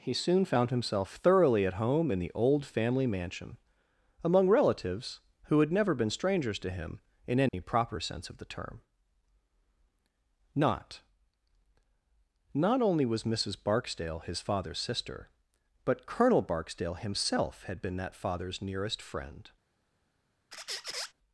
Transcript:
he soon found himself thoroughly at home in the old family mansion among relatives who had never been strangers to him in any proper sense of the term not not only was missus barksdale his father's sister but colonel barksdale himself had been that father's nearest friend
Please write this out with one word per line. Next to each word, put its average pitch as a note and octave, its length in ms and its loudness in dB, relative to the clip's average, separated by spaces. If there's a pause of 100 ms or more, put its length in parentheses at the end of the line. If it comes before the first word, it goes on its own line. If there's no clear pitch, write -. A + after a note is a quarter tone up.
he B2 140 -2
soon F#3 300 4
found B2 260 2
himself A2 460 -2
thoroughly D3+ 520 6
at F#2 60 0
home C3 360 2
in F#2+ 120 0
the E2+ 120 -2
old C#3 320 2
family B2+ 400 0
mansion F#2 540 -4 (640)
among F#3 260 4
relatives B2+ 720 2 (280)
who D3+ 120 4
had D3+ 140 4
never G3+ 200 2
been A#2 160 2
strangers D3+ 520 0
to F#2 100 -4
him F2 300 -8 (260)
in B2 140 2
any B2 180 0
proper A2+ 400 -2
sense - 300 -8
of - 80 -16
the - 80 -14
term - 360 -12 (1700)
not C#3 460 0 (1500)
not G#3 260 2
only F3 240 4
was A2+ 220 0
missus A2 300 -2
barksdale E2+ 640 -2
his - 200 -8
father's F#2 380 -4
sister - 520 -8 (540)
but B2+ 220 -2
colonel A3+ 360 4
barksdale E2+ 520 -4
himself - 680 -4
had F#2 160 -8
been F2+ 160 -6
that F#2 180 -6
father's F2+ 460 -6
nearest G2 420 -6
friend C#2+ 480 -12 (1800)